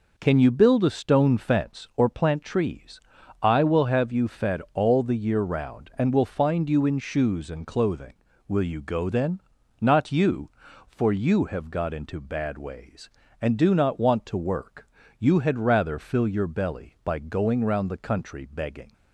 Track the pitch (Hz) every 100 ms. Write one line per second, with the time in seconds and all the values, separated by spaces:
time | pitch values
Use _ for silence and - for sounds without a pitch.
0 | _ _ - 135 127 123 226 254 175 -
1 | - 139 139 120 - 113 - - - -
2 | 120 - 160 147 - 190 147 - - -
3 | _ - - - 107 120 156 160 127 127
4 | 120 120 117 - 107 87 - - 107 127
5 | 123 117 104 110 98 82 69 113 - -
6 | 127 135 127 - 143 170 151 147 143 139
7 | - 143 123 90 78 80 80 120 110 85
8 | 65 _ _ _ - 98 90 80 71 85
9 | 90 120 147 185 _ _ _ _ 117 151
10 | - 143 190 71 73 _ - - - _
11 | 113 101 127 208 - 92 80 87 82 78
12 | 78 82 69 78 76 71 69 64 65 -
13 | - _ _ _ 117 113 175 180 139 120
14 | 120 117 - 98 85 87 - - _ _
15 | - _ 113 180 143 127 113 113 80 76
16 | - 127 113 101 95 80 92 64 62 _
17 | - 80 78 95 107 120 107 104 95 87
18 | - 101 - 71 67 73 76 67 - _
19 | _